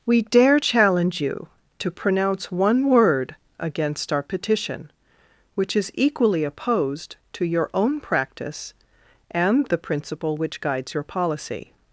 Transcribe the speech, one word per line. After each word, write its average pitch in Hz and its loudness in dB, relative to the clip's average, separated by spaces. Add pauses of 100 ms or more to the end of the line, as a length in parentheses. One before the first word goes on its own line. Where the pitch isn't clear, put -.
We 233 4
dare 262 6
challenge 190 2
you - -4 (300)
to 180 -4
pronounce 190 -2
one 220 2
word 185 2 (240)
against 151 -4
our 143 -2
petition, 180 -4 (680)
which 190 -2
is 202 0
equally 220 2
opposed 151 -4 (160)
to - -4
your 165 0
own 262 0
practice - -6 (580)
and 208 2
the 170 0
principle 156 -4
which 156 -6
guides 131 -4
your 147 -4
policy. 151 -6 (200)